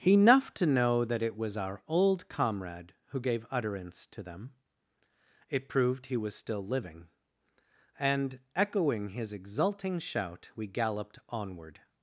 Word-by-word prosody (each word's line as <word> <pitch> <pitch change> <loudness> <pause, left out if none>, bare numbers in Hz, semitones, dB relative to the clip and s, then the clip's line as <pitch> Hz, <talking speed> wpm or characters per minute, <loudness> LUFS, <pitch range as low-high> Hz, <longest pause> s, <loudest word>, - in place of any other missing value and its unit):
Enough 210 +8 +8
to 180 - +2
know 120 -4 +4
that 115 -1 -1
it 115 -1 -1
was 110 -2 -3
our 100 -1 -5
old 185 +3 +3
comrade 90 -5 -3 0.2
who 135 - -3
gave 120 -3 -1
utterance 100 -8 -4
to 105 - -11
them. 95 - -12 0.9
It 135 0 -3
proved 130 0 +1
he 130 -2 -1
was 105 -2 -3
still 100 -2 -4
living; 90 -9 -5 0.9
and, 140 -2 +1 0.2
echoing 170 - +2
his 110 +1 -6
exulting 180 - -1
shout, 100 - -5
we 110 -1 -6
galloped 105 0 -3
onward. 90 -9 -8
115 Hz, 140 wpm, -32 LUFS, 100-135 Hz, 0.9 s, Enough